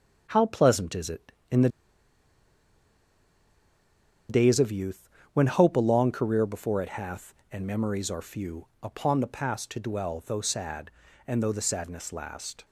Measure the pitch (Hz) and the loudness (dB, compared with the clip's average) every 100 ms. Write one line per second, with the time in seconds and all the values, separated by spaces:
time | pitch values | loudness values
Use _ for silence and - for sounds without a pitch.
0 | _ _ _ 214 220 - 139 113 87 92 | _ _ _ 2 2 6 6 6 -4 -6
1 | 80 80 - _ _ 123 127 - _ _ | -8 -10 -12 _ _ 4 4 0 _ _
2 | _ _ _ _ _ _ _ _ _ _ | _ _ _ _ _ _ _ _ _ _
3 | _ _ _ _ _ _ _ _ _ _ | _ _ _ _ _ _ _ _ _ _
4 | _ _ - 120 120 120 117 101 95 - | _ _ -2 4 6 6 2 0 -6 -8
5 | _ _ - - 135 - 175 131 113 117 | _ _ -4 2 2 6 6 6 4 4
6 | 127 - 113 110 107 110 117 104 90 - | 4 0 0 2 0 -2 -2 -2 -2 -8
7 | 95 92 - _ _ 101 95 104 107 101 | -8 -10 -14 _ _ -10 -6 -2 -2 -4
8 | 95 85 - 107 92 82 - _ 110 - | -4 -8 -8 -10 -8 -10 -16 _ -14 -4
9 | 147 143 117 - 135 107 - - 110 104 | 0 0 -2 -4 -6 -6 -8 -10 -6 -4
10 | 92 82 - 107 104 113 87 76 73 _ | -4 -8 -6 -6 -4 -4 -6 -8 -14 _
11 | - - - 120 110 104 - 92 85 85 | -20 -20 -6 -2 -2 -2 -4 -4 -8 -12
12 | - 85 76 - - - - | -12 -12 -12 -12 -14 -16 -20